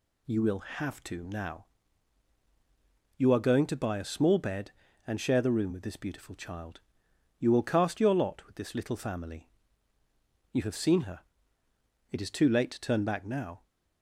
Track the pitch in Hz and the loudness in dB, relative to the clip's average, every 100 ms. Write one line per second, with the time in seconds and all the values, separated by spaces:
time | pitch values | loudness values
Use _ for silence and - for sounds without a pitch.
0 | _ _ - 110 110 98 - - 147 - | _ _ -4 0 2 0 -6 -8 -8 -8
1 | - 87 87 104 92 82 _ _ _ _ | -12 -10 -8 -6 -6 -8 _ _ _ _
2 | _ _ _ _ _ _ _ _ _ _ | _ _ _ _ _ _ _ _ _ _
3 | _ _ 127 123 120 127 151 143 117 101 | _ _ 4 6 6 4 2 -2 -2 -4
4 | 95 - 151 196 110 95 104 _ _ _ | -6 0 2 2 0 -6 -10 _ _ _
5 | - 110 - 127 123 117 98 90 107 - | -8 -4 2 4 4 2 0 -4 -10 -8
6 | 98 - - 95 - 87 82 - _ _ | -10 -10 -16 -16 -12 -12 -12 -18 _ _
7 | _ _ _ _ 117 120 117 165 175 - | _ _ _ _ 4 4 4 2 2 2
8 | 214 185 107 - - - 104 117 - 117 | 2 4 0 -4 -18 -14 -8 -8 -6 -6
9 | 117 90 82 80 _ _ _ _ _ _ | -6 -6 -8 -12 _ _ _ _ _ _
10 | _ _ _ _ _ 131 104 - - 180 | _ _ _ _ _ -4 -4 -2 2 2
11 | 104 85 _ _ _ _ _ _ _ _ | 0 -12 _ _ _ _ _ _ _ _
12 | _ - 98 - 147 113 127 - - 113 | _ -8 -8 2 4 4 0 -6 -2 0
13 | 104 98 95 139 95 87 _ _ _ _ | 0 -4 -6 -8 -8 -14 _ _ _ _